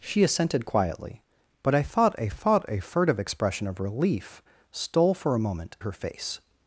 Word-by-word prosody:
She 205 -2 +3
assented 165 -8 +2
quietly, 95 -8 -2 0.4
but 135 +1 +3
I 145 - +4
thought 225 +5 +3
a 110 -2 -3
thought 215 - +2
a 105 -2 -3
furtive 170 - +1
expression 100 +1 -2
of 95 -1 -7
relief 110 - -2 0.3
stole 170 +3 +3
for 155 -7 -1
a 115 - +1
moment 95 -7 -5
her - - -7
face. - - -7
135 Hz, 170 wpm, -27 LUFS, -, 0.4 s, I